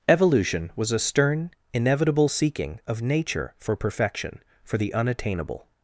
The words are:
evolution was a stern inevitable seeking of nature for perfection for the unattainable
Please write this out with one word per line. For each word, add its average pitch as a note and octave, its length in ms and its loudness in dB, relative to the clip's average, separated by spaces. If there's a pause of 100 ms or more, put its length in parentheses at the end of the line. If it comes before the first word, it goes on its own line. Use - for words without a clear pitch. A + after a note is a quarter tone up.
evolution C3 680 4
was A2 160 -2
a A2+ 80 0
stern D3+ 520 0 (220)
inevitable C#3+ 540 2
seeking F#2+ 640 -2
of A2+ 140 -4
nature B2 560 -4
for A2 180 -4
perfection - 680 -4 (220)
for - 140 -4
the G#2 160 -2
unattainable A2 760 -4 (160)